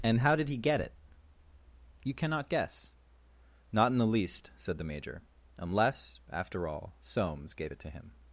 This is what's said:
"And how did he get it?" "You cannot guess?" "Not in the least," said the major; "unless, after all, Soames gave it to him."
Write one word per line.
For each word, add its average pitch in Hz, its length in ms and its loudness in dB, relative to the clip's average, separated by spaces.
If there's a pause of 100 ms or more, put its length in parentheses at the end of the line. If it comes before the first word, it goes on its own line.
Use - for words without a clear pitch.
"And 117 180 6
how 147 140 6
did 151 140 0
he 139 80 -2
get 143 240 2
it?" - 140 -6 (1080)
"You 135 100 -2
cannot 156 360 -2
guess?" - 460 -2 (760)
"Not 110 200 6
in 127 60 2
the 117 100 6
least," 110 480 0
said 87 220 -4
the 78 60 -8
major; 76 400 -8 (340)
"unless, 101 640 0 (100)
after 87 380 -4
all, 76 340 -8
Soames 78 520 -4
gave 76 200 -6
it 69 100 -12
to - 100 -10
him." - 240 -16 (180)